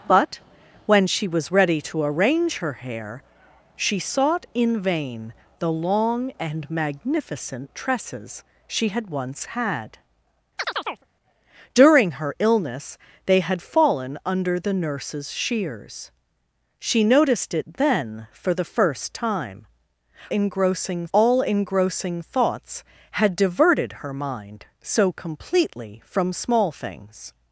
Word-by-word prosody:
But, - - +5 0.5
when 205 -3 +6
she 205 +3 0
was 165 -3 -2
ready 180 -5 +4
to 155 +3 -4
arrange 240 - +2
her 160 -5 -4
hair, 115 0 -10 0.5
she 205 -3 0
sought 280 - +1
in 230 -2 +1
vain 130 -12 -3 0.3
the 170 -1 -1
long 220 +10 0
and 155 -2 -6
magnificent 150 - -4
tresses 260 -2 -5 0.2
she 225 - 0
had 225 0 -5
once 135 -1 -6
had; 240 0 -4 1.7
during 260 - +9
her 145 +1 -5
illness 195 - 0 0.3
they 190 0 +6
had 185 0 -1
fallen 145 - +2
under 185 -1 0
the 195 +3 -2
nurse's 150 -4 -5
shears. 180 - -4 0.7
She 225 -2 +2
noticed 255 - +4
it 160 0 -4
then 140 - 0
for 180 - -2
the 180 0 -2
first 170 - 0
time, 140 - -4 0.6
engrossing 185 -3 -1
all 235 +8 +4
engrossing 185 -3 -1
thoughts 250 +8 -2 0.3
had 205 -5 +2
diverted 200 - +3
her 145 -2 -9
mind 120 -7 -8 0.2
so 195 -5 +2
completely 155 - -3
from 185 -2 -1
small 215 0 +1
things. 105 - -12
180 Hz, 115 wpm, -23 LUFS, 145-220 Hz, 1.7 s, during